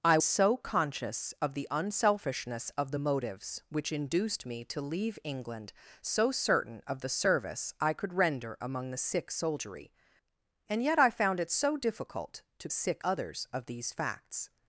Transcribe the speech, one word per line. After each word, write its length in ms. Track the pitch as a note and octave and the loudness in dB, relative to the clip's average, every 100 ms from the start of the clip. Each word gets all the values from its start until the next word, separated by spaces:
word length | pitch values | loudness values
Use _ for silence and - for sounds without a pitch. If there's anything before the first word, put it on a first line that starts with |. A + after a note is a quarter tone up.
I 140 | E3 D#3+ | 8 6
so 360 | - - G3+ B3 | 6 6 6 4
conscious 760 | - G3 D3+ - A2 - - - | 0 2 2 -2 -4 -4 -8 -2
of 120 | D3 | -2
the 160 | C#3+ - | -2 -2
unselfishness 1000 | D3 G3 - G#3+ G#3 D3 - - A#2 - | -2 0 4 4 4 0 -4 -4 -6 -4
of 200 | - C3+ | -4 -2
the 80 | C#3+ | 0
motives 640 | D3 C#3 A#2+ F#2+ - - _ | 2 0 0 -6 -10 -12 _
which 240 | D3+ D3 | -4 -2
induced 540 | D3 C#3 E3 A3 - B2 | -4 0 0 0 -4 -6
me 180 | A#2 | -8
to 160 | A#2 D#3 | -6 -6
leave 380 | C#3+ E3+ A3+ G#3 | -4 -2 -2 -4
England 500 | D#3 C3+ A#2+ A2+ G#2 - - - | -6 -6 -4 -8 -10 -16 -20 -12
so 300 | - - A#3+ | -4 2 2
certain 500 | C4 - E3+ - A2+ - | 2 2 2 2 -10 -6
of 140 | C3+ | -4
the 80 | C3 | -4
service 680 | - G3+ D#3+ G2 - - - | 0 4 4 0 -6 -8 0
I 140 | D#3 | 0
could 220 | D#3 F#3 | 0 -2
render 420 | F3+ F3 C3+ A#2 - | 2 2 2 -6 -6
among 280 | B2+ C3+ B2+ | -4 -4 -4
the 80 | B2+ | -6
sick 340 | - F3+ - | -2 -2 -2
soldiery, 640 | - E3 D3 G#2 E2+ - _ _ _ _ _ _ _ _ | -4 -2 -2 -6 -10 -14 _ _ _ _ _ _ _ _
and 140 | G#3+ | 0
yet 160 | C4 D#4+ | 2 6
I 140 | B3+ | 6
found 280 | - G3 F3+ | 6 2 2
it 120 | E3 | 0
so 260 | - C#4+ D4+ | 2 2 2
difficult 680 | A#3 - - - D#2 - _ _ | -2 -2 -6 -6 -6 -10 _ _
to 120 | D3 | -6
sick 340 | - - - | -2 -2 0
others 440 | F3 F3 F2+ D2 - | 0 0 -2 -6 -6
of 140 | C3 A#2+ | -6 -6
these 260 | A#2+ A#2+ | -6 -6
facts. 560 | - C#3 G#2 _ - - _ | -2 -4 -4 _ -10 -10 _